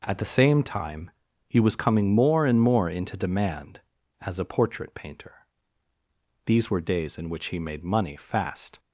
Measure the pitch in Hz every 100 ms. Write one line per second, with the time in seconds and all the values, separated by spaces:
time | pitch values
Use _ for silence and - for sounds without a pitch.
0 | - 101 104 - 135 147 131 101 78 78
1 | 85 _ _ _ _ 120 110 - - 110
2 | 98 107 135 160 147 117 120 120 87 87
3 | 92 92 92 98 101 76 73 - _ _
4 | _ _ - 92 87 - 110 - - -
5 | 78 73 - - _ _ _ _ _ _
6 | _ _ _ _ - 117 113 95 82 90
7 | 78 - 82 82 - 90 80 76 85 110
8 | 85 71 - 107 80 - - - _